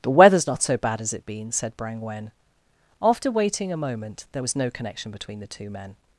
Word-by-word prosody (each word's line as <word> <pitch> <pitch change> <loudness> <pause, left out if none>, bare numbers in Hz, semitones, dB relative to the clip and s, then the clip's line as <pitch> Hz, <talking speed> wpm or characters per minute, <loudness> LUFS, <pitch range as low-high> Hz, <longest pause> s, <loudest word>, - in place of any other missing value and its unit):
"The - - -3
weather's 185 +4 +9
not - - -2
so 130 -4 +2
bad 110 -2 -3
as 110 +1 -3
it 110 - -11
been," 110 +1 -11
said 115 -1 -3
Brangwen, 110 -1 -10 0.7
after 235 +5 +2
waiting 205 -4 -1
a 170 - -5
moment. 115 -8 -8
There 135 -3 -7
was 125 +1 -2
no 130 -3 -1
connection 115 -2 -10
between 105 +1 -12
the 100 - -14
two 100 0 -13
men. 100 0 -14
115 Hz, 215 wpm, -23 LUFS, 110-150 Hz, 0.7 s, weather's